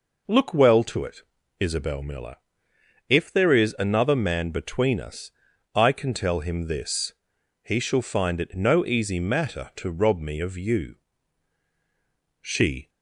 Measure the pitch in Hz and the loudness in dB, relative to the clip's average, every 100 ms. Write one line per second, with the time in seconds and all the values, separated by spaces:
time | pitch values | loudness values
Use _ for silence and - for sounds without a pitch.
0 | _ _ - 233 262 151 131 113 117 - | _ _ 2 2 2 6 8 8 4 -4
1 | 65 - _ _ _ _ 90 80 73 69 | -6 -10 _ _ _ _ -2 -2 -4 -6
2 | 71 69 60 65 _ _ _ _ _ _ | -8 -10 -12 -16 _ _ _ _ _ _
3 | _ 143 - 190 180 127 110 - 101 110 | _ 2 4 2 4 4 4 0 0 2
4 | 131 139 95 85 85 80 - - 131 107 | 2 2 0 0 -2 -6 -6 -2 0 -2
5 | 58 - - _ _ _ _ 104 120 143 | -6 -14 -18 _ _ _ _ 2 2 2
6 | 135 107 92 87 82 85 82 73 - - | -6 -2 -2 -2 -2 -4 -4 -6 -4 -8
7 | - _ _ _ _ _ - 107 - 131 | -8 _ _ _ _ _ -4 -4 0 -2
8 | 120 104 92 85 85 92 104 170 - 120 | 0 -2 0 -2 -6 -2 2 2 0 -2
9 | 101 90 90 135 151 - 65 - 95 82 | -2 -4 -2 -2 -4 -8 -12 -8 -8 0
10 | 110 92 76 76 90 92 98 113 62 58 | 2 2 -4 -6 -6 -6 -4 -4 -4 -14
11 | _ _ _ _ _ _ _ _ _ _ | _ _ _ _ _ _ _ _ _ _
12 | _ _ _ _ - - 87 64 - _ | _ _ _ _ -10 -2 -2 -2 -16 _